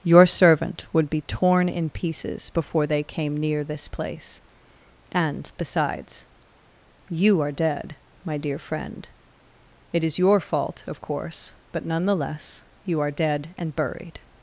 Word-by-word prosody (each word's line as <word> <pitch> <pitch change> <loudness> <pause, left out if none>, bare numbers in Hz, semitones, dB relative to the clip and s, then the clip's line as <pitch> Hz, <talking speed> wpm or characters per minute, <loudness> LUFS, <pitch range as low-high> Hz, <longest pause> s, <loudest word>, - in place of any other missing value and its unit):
"Your 175 0 +11
servant 170 0 +5
would 160 -2 +3
be 155 0 -1
torn 180 +4 +3
in 170 -3 -2
pieces 165 +1 -4
before 160 -2 0
they 150 0 +1
came 150 -1 -3
near 150 0 0
this 150 0 -4
place; - - -7 0.7
and, - - -1
besides, - - -2 0.8
you 185 +1 +4
are 145 0 -1
dead, 155 0 -2 0.3
my 155 -3 -3
dear 145 -1 -3
friend. - - -7 0.8
It 170 -1 +1
is 160 +1 0
your 195 +3 +6
fault, 165 - -3
of - - -8
course, - - -4 0.2
but - - -4
none 165 +2 -1
the 200 0 +3
less 155 -2 -4 0.2
you 165 -5 0
are 145 0 0
dead 150 0 -1
and 160 -4 -5
buried." 160 +3 -4
160 Hz, 150 wpm, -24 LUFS, 150-175 Hz, 0.8 s, Your